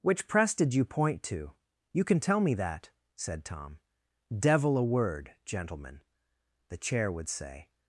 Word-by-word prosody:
'"Which 190 -1 +1
press 215 0 +5
did 155 -8 +2
you 135 0 +4
point 155 +5 -1
to? 75 0 -7 0.4
you 185 - +2
can 195 -2 +4
tell 195 +5 +2
me 185 -10 +3
that," 90 -6 -6 0.2
said 80 -1 -7
Tom. 75 -2 -12 0.6
Devil 150 +1 +4
a 125 - +2
word, 115 - -1
gentlemen, 70 -5 -9 0.7
the 90 - -11
chair 110 -1 -1
would 80 -1 -9
say. 70 -3 -7
115 Hz, 160 wpm, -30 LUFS, -, 0.7 s, press